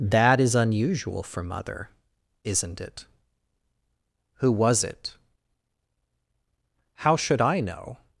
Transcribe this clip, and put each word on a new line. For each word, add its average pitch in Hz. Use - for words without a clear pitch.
That 113
is 123
unusual 113
for -
mother, -
isn't 95
it? -
Who 131
was 110
it?" -
"How 156
should 151
I 147
know? 98